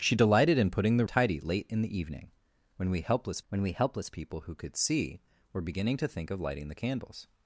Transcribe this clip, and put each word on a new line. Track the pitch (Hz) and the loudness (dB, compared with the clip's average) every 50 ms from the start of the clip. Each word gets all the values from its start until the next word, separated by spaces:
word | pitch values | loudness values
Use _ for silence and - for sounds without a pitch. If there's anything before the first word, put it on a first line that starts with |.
She | - - 127 | 2 2 4
delighted | 110 117 107 104 107 143 165 165 | 6 6 6 8 6 6 6 4
in | 131 104 90 | 4 4 2
putting | - - 95 110 117 | 2 2 2 4 4
the | 120 117 | 2 2
tidy | 101 - 127 123 110 82 71 | 2 2 2 2 2 0 -2
late | - 80 90 101 - - | -2 -2 -2 -2 -2 -2
in | 113 110 | -2 -2
the | 110 - - 95 | -2 -2 -2 -6
evening, | 80 76 71 - - - _ _ _ _ _ _ _ _ _ | -6 -6 -8 -12 -14 -18 _ _ _ _ _ _ _ _ _
when | - 90 92 | -4 -2 0
we | 92 85 | 0 -2
helpless | 78 - 117 131 - 101 90 - - _ | 0 0 0 0 0 -6 -8 -8 -8 _
when | 101 98 | -4 -2
we | 98 95 | -2 -2
helpless | 85 - 123 139 - 110 90 | 0 0 0 0 0 -6 -10
people | - - 87 78 _ - 80 | -8 -10 -12 -10 _ -10 -10
who | - - 80 | -8 -10 -12
could | - - 73 - | -10 -12 -10 -6
see | - - - 151 151 92 67 67 - _ _ _ _ _ _ | -4 -2 0 0 0 -2 -4 -6 -14 _ _ _ _ _ _
were | - 95 | -8 -6
beginning | 82 87 - 92 101 117 135 | -6 -4 -4 -2 -2 -2 0
to | 135 156 | -2 -4
think | 143 - 92 82 - | -4 -4 -8 -6 -6
of | 98 92 | -6 -4
lighting | 85 71 71 71 73 73 | -4 -6 -6 -6 -8 -10
the | 76 - | -8 -6
candles. | - 123 135 120 - - - - - _ _ _ _ | -4 -4 -4 -4 -8 -10 -16 -20 -20 _ _ _ _